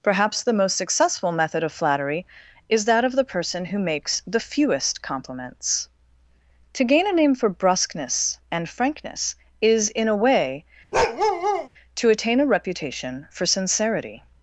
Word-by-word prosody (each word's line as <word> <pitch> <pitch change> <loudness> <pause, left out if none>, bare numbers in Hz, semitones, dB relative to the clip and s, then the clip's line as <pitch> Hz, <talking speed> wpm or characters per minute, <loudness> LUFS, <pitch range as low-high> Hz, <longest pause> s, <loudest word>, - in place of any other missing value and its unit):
Perhaps 210 +1 +2
the 245 - +1
most 195 -2 +2
successful 190 - +1
method 160 0 -1
of 160 - -2
flattery 145 +2 -1 0.4
is 220 -1 +2
that 230 +1 +4
of 260 - +1
the 270 +1 +2
person 180 -5 -4
who 190 +3 -5
makes 160 -7 -1
the 230 - -1
fewest 240 - 0
compliments. 130 -1 -4 0.8
To 265 - +1
gain 295 +9 +4
a - - 0
name 300 -6 +4
for 225 -3 +1
brusqueness 180 - 0
and 170 -1 -4
frankness 260 +5 -3 0.2
is, 220 -1 +4
in 225 +1 -2
a 215 - +2
way, 200 - +2 1.3
to 235 - +2
attain 225 +3 +3
a 290 - +4
reputation 150 - -3
for 180 - -5
sincerity. 195 +4 0
200 Hz, 145 wpm, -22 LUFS, 165-230 Hz, 1.3 s, that